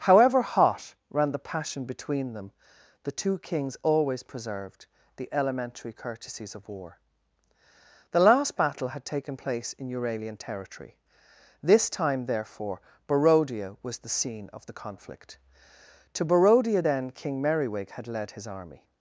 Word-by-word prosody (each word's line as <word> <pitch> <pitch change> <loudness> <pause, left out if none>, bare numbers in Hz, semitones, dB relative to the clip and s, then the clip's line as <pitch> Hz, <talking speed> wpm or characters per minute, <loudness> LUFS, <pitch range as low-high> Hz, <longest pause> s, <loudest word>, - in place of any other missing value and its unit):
However 240 +8 +9
hot - - +2 0.2
ran 150 -1 +2
the 140 -1 -7
passion 150 -4 -5
between 130 0 -5
them, 100 -2 -11 0.5
the 140 - -4
two 195 +5 -1
Kings 145 -7 -5
always 150 -5 +2
preserved 105 -6 -10 0.3
the 130 - -8
elementary 125 -4 -3
courtesies 110 -2 -10
of 105 +1 -16
war. 95 -4 -13 1.1
The 175 +2 +6
last 265 +6 +6
battle 140 -3 0
had 135 -1 -10
taken 140 -1 -6
place 125 -3 -5
in 130 -2 -10
Euralian 110 -3 -5
territory; 95 -2 -11 0.7
this 205 +9 +6
time, 140 -7 -1
therefore, 105 -5 -5 0.3
Barodia 140 -9 +3
was 120 -1 -7
the 115 - -5
scene 110 -6 -2
of - - -16
the - - -13
conflict. - - -14 0.8
To - - -1
Barodia, 200 +4 +6
then, 140 -6 0
King 135 +1 -6
Merriwig 135 -10 -1
had 120 -2 -12
led 110 -4 -6
his 105 +1 -12
army. 95 -6 -13
130 Hz, 140 wpm, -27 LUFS, 110-155 Hz, 1.1 s, However